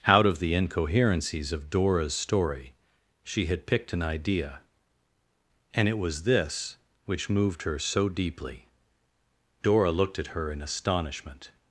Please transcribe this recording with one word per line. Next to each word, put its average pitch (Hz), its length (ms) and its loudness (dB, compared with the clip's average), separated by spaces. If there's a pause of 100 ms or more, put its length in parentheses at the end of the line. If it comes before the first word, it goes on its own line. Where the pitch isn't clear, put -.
Out 104 180 8
of 90 140 2
the 85 140 0
incoherencies 85 1000 0
of 73 160 -6
Dora's 92 440 2
story 71 600 -2 (500)
she - 220 -4
had 82 220 -4
picked - 260 0
an 90 80 -2
idea, 80 600 -2 (1120)
and 104 140 4
it 110 100 0
was 82 260 -4
this 98 540 0 (280)
which - 240 -4
moved 101 340 0
her 76 140 -4
so 98 320 -2
deeply. 85 580 -6 (920)
Dora 104 300 4
looked 95 260 0
at 80 100 -6
her 78 240 -6
in 73 100 -8
astonishment. 73 920 -4 (180)